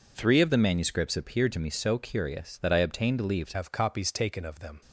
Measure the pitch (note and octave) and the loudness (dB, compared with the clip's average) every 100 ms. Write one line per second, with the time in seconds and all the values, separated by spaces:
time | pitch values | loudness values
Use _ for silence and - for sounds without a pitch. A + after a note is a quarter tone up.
0 | _ - A2 C#3 E3+ C3 G#2 F2 E2 - | _ -2 4 6 6 6 4 2 0 -2
1 | E2 D#2+ - A#2 B2 F2 D#2 - G#2+ A#2+ | -2 -4 -4 0 0 0 -6 -2 -2 -2
2 | - A2+ D2+ C#2+ - - F2 E2+ E2+ - | -4 -4 -4 -6 -12 -6 2 4 2 0
3 | A2+ C3 G2 F#2+ D#2 G2 F2 - A2 - | -2 0 -2 -2 -2 -8 -6 -2 -2 -2
4 | F#2 - A2 F#2+ D#2+ D#2 E2 D2+ _ | -6 -2 -4 -4 -10 -12 -16 -16 _